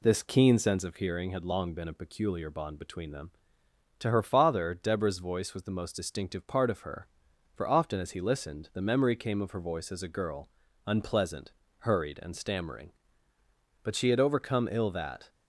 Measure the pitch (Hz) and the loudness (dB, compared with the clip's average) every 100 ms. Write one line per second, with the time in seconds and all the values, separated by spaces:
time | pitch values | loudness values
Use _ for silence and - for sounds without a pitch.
0 | 113 107 - 131 131 117 107 95 90 - | 4 2 4 6 8 8 4 0 -2 -4
1 | 95 87 90 92 87 92 87 82 85 78 | -4 -2 -4 -6 -2 0 0 -4 -8 -10
2 | 90 - 107 87 78 78 76 76 - - | -14 -4 -2 -2 -6 -8 -8 -10 -12 -10
3 | 80 73 80 _ _ _ _ _ _ _ | -10 -10 -12 _ _ _ _ _ _ _
4 | 113 117 107 131 160 110 85 90 107 110 | 2 2 4 6 6 4 -2 -2 0 2
5 | 104 92 90 90 98 95 98 92 87 - | 2 0 -4 -4 -4 -8 -6 -6 -6 -8
6 | 85 - 92 95 - 135 123 110 - - | -8 -6 -6 -8 -4 0 0 0 -8 -12
7 | - _ _ _ _ - - 147 160 98 | -16 _ _ _ _ -8 2 2 2 -4
8 | 90 92 95 135 - 73 80 95 98 127 | -4 -4 -2 -2 -4 -12 -10 -4 0 2
9 | 127 117 117 101 98 98 85 82 - 90 | 2 0 -2 -4 -4 -6 -6 -6 -6 -8
10 | 82 90 87 73 - _ _ _ - 107 | -8 -6 -6 -6 -12 _ _ _ 0 0
11 | - 110 90 76 - _ _ _ - 98 | 2 0 0 -4 -14 _ _ _ 0 2
12 | 76 73 87 85 - 95 82 58 78 _ | 0 -8 -12 -8 -4 -4 -4 -10 -14 _
13 | _ _ _ _ _ _ _ _ - - | _ _ _ _ _ _ _ _ -6 0
14 | 123 120 143 143 - 127 117 113 110 87 | 2 4 4 2 0 0 2 0 0 -2
15 | 76 62 - _ | -6 -10 -16 _